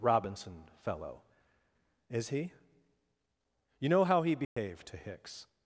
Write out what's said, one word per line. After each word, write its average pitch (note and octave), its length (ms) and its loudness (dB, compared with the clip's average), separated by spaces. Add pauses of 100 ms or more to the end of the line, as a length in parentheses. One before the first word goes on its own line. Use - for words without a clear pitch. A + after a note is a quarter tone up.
Robinson G2 640 0 (100)
fellow, D#2 460 -8 (880)
is A#2 200 -4
he? D#3 240 -4 (1300)
You C3+ 80 -2
know F3+ 160 6
how F3+ 200 4
he E3 120 2
behaved A2 520 -6
to - 100 -14
Hicks? - 500 -14 (180)